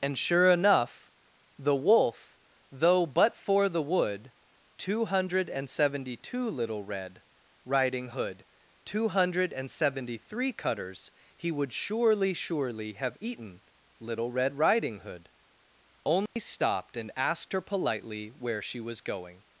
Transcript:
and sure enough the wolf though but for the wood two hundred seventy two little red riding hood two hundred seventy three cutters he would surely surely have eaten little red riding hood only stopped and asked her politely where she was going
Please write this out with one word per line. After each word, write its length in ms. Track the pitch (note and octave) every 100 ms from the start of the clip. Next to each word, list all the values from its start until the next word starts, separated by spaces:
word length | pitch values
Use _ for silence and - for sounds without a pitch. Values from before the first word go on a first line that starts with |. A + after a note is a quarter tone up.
and 160 | C#3 C#3
sure 320 | - F3 F#3
enough 640 | F3 G3+ D#3+ A#2+ - - _ _ _ _ -
the 180 | C#3+
wolf 640 | C#3 D3+ A3 B2+ - - - _ _ _
though 340 | C3+ E3 F#3
but 300 | E3 C3 A3+
for 340 | - - G3 G3+
the 140 | E3+
wood 480 | C#3+ F3+ A2+ G2+ A#2+ _ _ _ _ -
two 280 | - G#3+
hundred 460 | G3 F#3+ F#3 F#3 F3 C#3 C#3
seventy 560 | - D3 C#3 C3 A#2+
two 240 | - B3 B3
little 340 | C#3 A2+ G#2+
red 380 | G2+ G2 F#2 F#2 _ _ _ _
riding 440 | B2+ C3+ C3 B2 B2+
hood 360 | B2+ G#2+ F#2 - _ _ _
two 260 | - G#3 A3+
hundred 600 | F#3 F3+ F3 F3+ - C3+
seventy 500 | - D3+ C3+ A#2+ A#2
three 340 | - G#3+ C4
cutters 580 | - C3 G#2+ F#2 F#2 - _ - _
he 140 | E3+
would 200 | D3 C#3
surely 600 | - - A3 A#3 G#3+ G3
surely 600 | F3 - D#3+ C3 A2 G#2+
have 220 | G2+ C3 -
eaten 420 | A3+ A3 A2 F2+ _ _ _ _
little 320 | A2+ A2 A#2+
red 260 | B2 C3 C#3+
riding 440 | D#3+ A3+ D3 G2+
hood 280 | G2 F2+ E2 _ _ _ _ _ _ _
only 360 | - F3 G#3 A#3
stopped 580 | - - B2 F#2+ - A#2
and 140 | A2
asked 380 | - C#3 E3 -
her 80 | F#3+
politely 680 | - G3 C#3+ A2 A2 G#2+ G#2+
where 340 | C3+ A#2+ A2
she 160 | - B2
was 220 | A2+ A#2
going 420 | - G2+ F2+ F2+ _ _